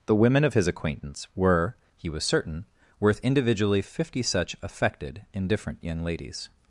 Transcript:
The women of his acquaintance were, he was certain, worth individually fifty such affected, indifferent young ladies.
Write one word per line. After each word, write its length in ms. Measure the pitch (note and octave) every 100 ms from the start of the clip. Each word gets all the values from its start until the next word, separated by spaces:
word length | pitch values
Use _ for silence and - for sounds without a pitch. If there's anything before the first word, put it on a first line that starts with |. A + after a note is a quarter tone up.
| -
The 80 |
women 280 | G#2+ A#2 C#3
of 120 | D3+
his 120 | A#2 E2+
acquaintance 600 | - E2 C2 C#2 C#2 -
were, 400 | - F#2 E2+ E2 - _
he 140 | _ E2+
was 140 | D#2
certain, 420 | - D#3+ - D#2 - _ _ _
worth 200 | G#2 G#2
individually 640 | B2 C#3 A#2+ G2+ G#2 G2+
fifty 420 | - - D#3+ C3
such 320 | A#2 F#2+ E2+ -
affected, 640 | - - A2+ - C#2+ F2 -
indifferent 460 | G2 F#2 G#2+ - -
young 220 | E2+ E2
ladies. 480 | E2+ E2 C#2+ - - _ _